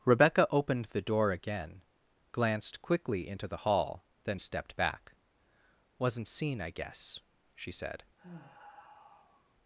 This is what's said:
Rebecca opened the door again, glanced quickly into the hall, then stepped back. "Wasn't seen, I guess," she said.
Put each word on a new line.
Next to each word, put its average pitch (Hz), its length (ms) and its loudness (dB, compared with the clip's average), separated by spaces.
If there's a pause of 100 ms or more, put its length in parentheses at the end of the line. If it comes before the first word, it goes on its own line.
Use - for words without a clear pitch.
Rebecca 147 460 8
opened 135 420 0
the 104 120 -2
door 107 280 2
again, 92 520 -6 (500)
glanced 110 480 -2
quickly 107 480 -2
into 101 180 -8
the 87 180 -8
hall, 92 420 0 (180)
then 98 160 -4
stepped - 380 -4
back. - 380 -4 (840)
"Wasn't 120 300 -2
seen, 143 320 -2
I 85 100 -6
guess," - 480 -8 (380)
she - 160 -10
said. - 320 -8 (1600)